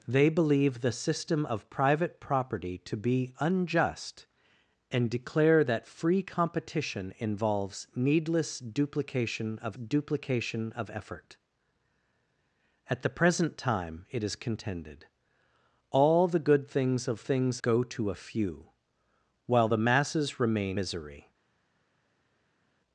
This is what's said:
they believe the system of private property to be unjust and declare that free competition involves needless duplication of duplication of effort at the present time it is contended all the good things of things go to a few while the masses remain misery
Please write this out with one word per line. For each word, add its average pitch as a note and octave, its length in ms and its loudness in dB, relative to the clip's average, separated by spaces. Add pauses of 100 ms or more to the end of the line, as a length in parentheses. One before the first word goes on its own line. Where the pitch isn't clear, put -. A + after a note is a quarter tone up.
they C#3 220 4
believe C#3+ 520 2
the A#2+ 100 2
system D#3 540 -2
of A2+ 240 -6
private D3+ 500 0
property G#2 600 -4
to - 180 -8
be B2 420 0
unjust E3 840 -2 (680)
and A#2+ 160 2
declare D#3 540 4
that B2 240 -2
free F3+ 340 0
competition D#3+ 960 -4
involves G#2 800 -2
needless D#3 640 0
duplication A#2+ 1000 -4
of A2+ 180 -8
duplication A#2+ 1000 -2
of A2+ 180 -8
effort - 460 -12 (1500)
at A#2+ 120 -2
the C3 80 -2
present E3 460 2
time F2+ 540 -4
it A#2 120 -4
is G2+ 140 -4
contended E2+ 680 -8 (840)
all D#3+ 380 6
the E3+ 120 2
good C#3 280 4
things B2+ 400 0
of A2+ 160 -4
things B2+ 400 0
go A#2+ 220 2
to A2 260 -4
a F2 60 -4
few E2+ 540 -4 (760)
while A#2 220 4
the A2+ 100 2
masses A#2+ 640 0
remain G#2 380 0
misery E2 540 -6 (1700)